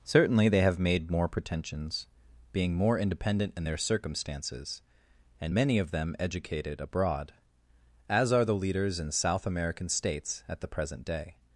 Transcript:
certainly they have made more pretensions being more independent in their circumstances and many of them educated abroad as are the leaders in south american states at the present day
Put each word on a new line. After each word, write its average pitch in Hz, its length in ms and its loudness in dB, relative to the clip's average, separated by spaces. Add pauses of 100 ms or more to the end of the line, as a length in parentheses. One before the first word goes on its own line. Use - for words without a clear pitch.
certainly 117 460 6
they 98 120 6
have 92 180 4
made 87 320 2
more 85 160 2
pretensions - 800 -6 (440)
being 90 220 0
more 101 240 2
independent 101 580 0
in 85 100 -4
their 80 140 -2
circumstances - 1040 -6 (600)
and 82 140 -2
many 123 260 4
of 85 120 0
them 80 280 -2
educated 80 640 -4
abroad 73 520 -2 (760)
as 117 220 2
are 120 140 6
the 107 100 2
leaders 95 440 0
in 78 120 -4
south 90 360 0
american 87 420 -2
states - 580 -4
at 85 140 -8
the - 60 -6
present 76 360 -4
day 80 340 -6 (180)